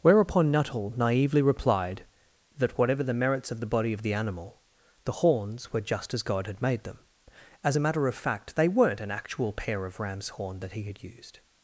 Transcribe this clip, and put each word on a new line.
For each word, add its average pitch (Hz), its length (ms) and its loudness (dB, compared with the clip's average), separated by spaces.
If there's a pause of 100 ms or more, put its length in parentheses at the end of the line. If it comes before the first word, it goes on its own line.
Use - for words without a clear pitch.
Whereupon 180 500 6
Nuttall 123 460 0
naively 131 440 4
replied, 101 640 2 (520)
that 127 200 -2
whatever 131 260 2
the 127 100 -2
merits 131 380 -2
of 117 80 -6
the 113 60 -4
body 113 280 0
of 101 80 -6
the 107 120 0
animal, 101 480 -6 (440)
the - 80 -2
horns 117 580 0
were 113 100 -2
just - 320 -6
as 120 100 -4
God 98 240 -2
had 101 140 -8
made 127 220 -2
them. - 160 -12 (640)
As 143 140 2
a 147 40 2
matter 151 280 0
of 123 80 -2
fact - 400 -6
they 160 120 4
weren't 185 320 2
an 101 100 -8
actual 104 420 -4
pair 101 340 -4
of 95 140 -12
ram's 101 300 -6
horn 95 300 -8
that 92 120 -10
he 107 120 -8
had 101 200 -12
used. - 360 -18 (240)